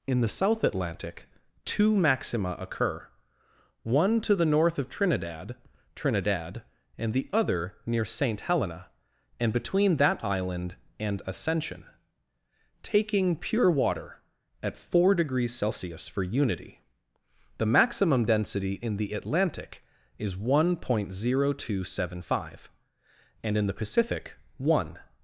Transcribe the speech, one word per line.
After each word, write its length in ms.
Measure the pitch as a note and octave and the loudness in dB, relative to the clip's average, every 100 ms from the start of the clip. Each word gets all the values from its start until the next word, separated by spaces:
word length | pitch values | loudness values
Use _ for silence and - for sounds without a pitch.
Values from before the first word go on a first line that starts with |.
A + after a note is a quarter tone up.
| - | 2
In 140 | B2+ | 2
the 140 | A#2 | 2
South 280 | - G3 A3+ | 2 2 2
Atlantic 640 | C#3 G2 F2 E2 F2 - - _ _ _ | 0 0 -4 -6 -10 -12 -20 _ _ _
two 320 | - - G#3+ | -6 2 4
maxima 580 | G#3 D#3+ C3 - A#2 F#2 - | 4 2 0 -2 -2 -2 -4
occur, 500 | F#2 - A2+ D#2+ - _ _ _ _ _ _ _ | -8 -2 -2 -2 -12 _ _ _ _ _ _ _
one 360 | A2 C3 F#3+ A3+ | 0 2 2 2
to 140 | A3 | 2
the 140 | F#3+ D#3+ | 2 4
north 300 | D3+ E3 D#3+ | 4 2 0
of 100 | B2+ | -6
Trinidad 680 | - G3 A2+ E2+ D#2+ F#2+ B2 - _ _ | -2 0 0 -2 -8 -10 -14 -18 _ _
Trinidad, 680 | - C#3+ G#2+ F#2 F#2 E2 A2 - _ _ - | -4 0 0 0 -2 -4 -10 -14 _ _ -6
and 140 | A2+ | -2
the 160 | B2 - | -2 0
other 420 | G#3+ E3+ F2+ F2+ - | 0 0 0 -2 -8
near 200 | - A#2 | -2 -2
Saint 360 | G#2+ - C3 G#2 | -2 -2 -2 -2
Helena 460 | - F3 F#2 E2+ - _ _ _ _ - | -2 0 0 -6 -14 _ _ _ _ -2
and 100 | A#2 | 0
between 460 | A#2 - G3 G3+ D3+ | 0 -2 0 2 4
that 260 | D3 - | 2 0
island 540 | G#2+ F#2+ F#2 F2 F2 - _ - | -2 -2 -2 -2 -6 -8 _ -6
and 200 | G#2+ G2+ - | -4 -4 -4
Ascension. 580 | - - E3 - - - _ _ _ _ _ _ _ _ _ | -4 -2 -2 -4 -10 -16 _ _ _ _ _ _ _ _ _
Taking 540 | - G#3 G#3+ G3+ F#3 | 0 0 2 2 2
pure 340 | E3+ - A3 F#3 | 0 0 4 4
water 520 | D3 A2 E2 D#2 - _ _ _ _ | 4 2 0 -6 -16 _ _ _ _
at 220 | G#2 - | -6 -6
four 280 | - F3 F#3 | 0 4 6
degrees 400 | F3+ D3+ B2+ A#2+ | 4 2 0 0
Celsius 540 | - G#2+ - F2+ D#2+ - | 0 -2 -2 -6 -8 -6
for 160 | - | -2
unity, 560 | F#2 A#2+ C3+ F2+ - - _ _ _ _ _ _ _ - | 0 2 2 0 -6 -18 _ _ _ _ _ _ _ -2
the 140 | G#2+ | 2
maximum 540 | C3+ A#3 - F3+ C3 | 4 2 2 2 4
density 500 | A2 A2 G#2+ G2+ F#2+ | 4 2 0 -2 -2
in 240 | G2 A#2 G#2 | -4 -4 -2
the 160 | G#2 | -4
Atlantic 680 | G#2 - D#3 F#3+ - E2 - _ _ _ - | -4 -2 0 0 -4 -12 -18 _ _ _ -6
is 260 | G#2+ F#2 | -6 -2
one 300 | A2+ C#3+ E3+ | 2 2 2
point 360 | F3 - A2+ G2 | 0 0 0 0
zero 420 | F#2+ A#2 C3 C#3 | -4 -2 0 0
two 300 | C#3+ - G2 | -2 -2 -2
seven 380 | F#2 - F2+ F2 | -2 -4 -4 -6
five 500 | - A#2+ D#2+ E2+ - _ _ _ _ _ _ _ | -4 -4 -4 -14 -20 _ _ _ _ _ _ _
and 120 | A2 G#2 | -2 0
in 100 | G#2 | 0
the 120 | - | -2
Pacific, 560 | G#2+ - A3+ E2 - - - - | 0 0 0 -4 -6 -20 -20 -4
one. 420 | C#3 D3 D#2 E2 - _ | 0 0 0 -10 -20 _